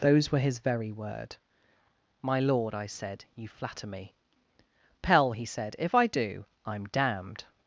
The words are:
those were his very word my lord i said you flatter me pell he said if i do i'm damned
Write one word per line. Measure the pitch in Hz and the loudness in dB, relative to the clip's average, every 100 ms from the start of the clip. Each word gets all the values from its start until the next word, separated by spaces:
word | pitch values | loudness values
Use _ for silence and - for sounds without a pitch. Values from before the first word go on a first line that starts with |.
those | 143 151 147 | 8 6 6
were | 139 | 2
his | 139 120 | 2 0
very | 131 117 110 | 0 0 -4
word | 107 107 110 113 - _ _ _ _ _ _ _ _ | -6 -8 -8 -12 -16 _ _ _ _ _ _ _ _
my | 131 131 | 0 2
lord | 135 127 110 | 4 2 0
i | 104 104 | -4 -8
said | - 101 98 - | -8 -10 -10 -14
you | - 110 | -14 -14
flatter | - - - 107 | -8 -10 -8 -10
me | 95 - _ _ _ _ _ _ _ _ _ | -12 -14 _ _ _ _ _ _ _ _ _
pell | - 170 135 | 4 6 6
he | 107 117 | 0 -6
said | - 107 - | -6 -6 -4
if | 170 | 2
i | 247 240 | 2 2
do | 143 110 98 101 _ - | 0 -2 -6 -14 _ -8
i'm | 104 101 | -8 -4
damned | 135 135 98 95 107 - _ | 0 0 -2 -8 -14 -18 _